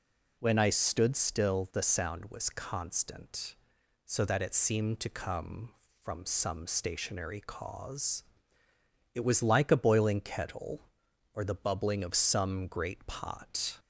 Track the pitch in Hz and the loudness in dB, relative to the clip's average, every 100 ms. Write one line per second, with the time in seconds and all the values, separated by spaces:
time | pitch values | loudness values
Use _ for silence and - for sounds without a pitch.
0 | _ _ _ _ 120 110 104 - - - | _ _ _ _ 2 4 4 4 4 4
1 | 117 135 - - 104 95 95 104 - - | 2 2 0 2 0 0 -2 0 2 2
2 | 85 85 90 - - - - 92 85 - | 0 -6 -12 -4 -4 -4 -8 -8 -4 -4
3 | - - - - - - _ _ _ _ | -4 -10 -12 -12 -12 -14 _ _ _ _
4 | - - 104 95 92 - - 110 107 113 | -6 -2 0 -2 0 2 2 2 -2 -2
5 | - - - 87 87 87 117 _ _ _ | -6 -6 -6 -6 -6 -12 -14 _ _ _
6 | - 85 92 - 95 82 82 - 90 82 | -10 -8 0 0 0 -4 -2 -2 -2 -6
7 | - 95 82 104 - - - - - 143 | -8 -8 -8 -10 -12 -12 -12 -10 -10 -6
8 | - - _ _ _ _ _ _ _ _ | -4 -4 _ _ _ _ _ _ _ _
9 | _ 123 120 117 113 117 143 147 113 110 | _ -2 4 4 6 4 6 6 8 6
10 | 107 101 - - 85 - - - _ _ | 6 0 -4 -6 -6 -8 -10 -10 _ _
11 | _ _ _ - 101 98 101 98 104 101 | _ _ _ -6 -4 -2 -2 0 0 0
12 | 87 - - 107 95 95 92 - 82 - | 0 4 4 4 0 -2 -4 -4 -4 -6
13 | - - - - - - - - | -12 -10 -10 -12 -8 -6 -6 -6